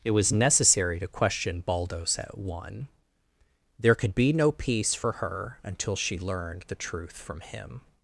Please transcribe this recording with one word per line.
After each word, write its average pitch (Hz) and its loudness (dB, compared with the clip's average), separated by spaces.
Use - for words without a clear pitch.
It 117 0
was 104 6
necessary 101 4
to 92 -6
question 95 -2
Baldos 87 -2
at - -12
one. 95 -10
There 117 8
could 104 -2
be 127 4
no 151 4
peace 113 0
for 113 -2
her 95 -6
until 98 -4
she - -4
learned 87 -6
the - -6
truth - -8
from - -12
him. 113 -14